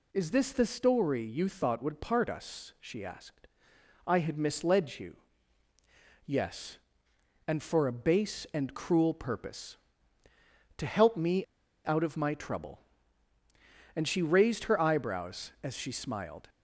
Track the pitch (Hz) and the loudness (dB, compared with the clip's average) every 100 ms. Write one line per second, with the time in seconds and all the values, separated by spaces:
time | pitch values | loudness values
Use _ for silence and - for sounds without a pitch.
0 | _ 196 160 247 269 - 233 - 254 247 | _ -2 2 2 2 0 0 4 4 4
1 | 170 127 110 123 190 - 135 117 139 151 | 2 0 -2 -2 -2 0 0 0 -2 -6
2 | - 240 202 87 - - - _ - 113 | -2 0 0 -4 -10 -16 -16 _ -12 -10
3 | 95 - - _ - _ _ _ _ _ | -10 -10 -18 _ -20 _ _ _ _ _
4 | - 180 160 151 151 - 165 196 143 - | 2 2 2 0 -2 0 4 4 2 -10
5 | 90 - _ _ _ _ _ _ _ _ | -12 -14 _ _ _ _ _ _ _ _
6 | - _ - 135 92 - - - _ _ | -20 _ -2 -2 -2 -6 -16 -18 _ _
7 | _ _ _ _ - 156 - 165 135 120 | _ _ _ _ -2 -2 2 2 2 0
8 | 135 180 214 - - 151 135 - - 170 | 2 4 2 -6 -6 -2 -2 -6 2 4
9 | 165 160 127 107 - - - - _ _ | 4 0 -6 -6 -6 -12 -16 -18 _ _
10 | _ _ _ _ _ _ _ - 139 185 | _ _ _ _ _ _ _ -8 -4 4
11 | 226 226 165 185 - _ _ _ - 156 | 4 4 0 0 -2 _ _ _ -2 0
12 | 165 156 147 151 - 95 73 69 _ _ | 0 -2 -2 -4 -6 -8 -8 -16 _ _
13 | _ _ _ _ _ _ - - - - | _ _ _ _ _ _ -20 -20 -10 -4
14 | 156 185 160 185 226 220 - 202 160 156 | -2 0 4 6 4 2 0 2 4 2
15 | 120 92 87 - - _ 139 - 135 - | 0 -4 -6 -10 -14 _ -10 -8 -8 -8
16 | - 107 85 76 - _ | -6 -6 -6 -12 -18 _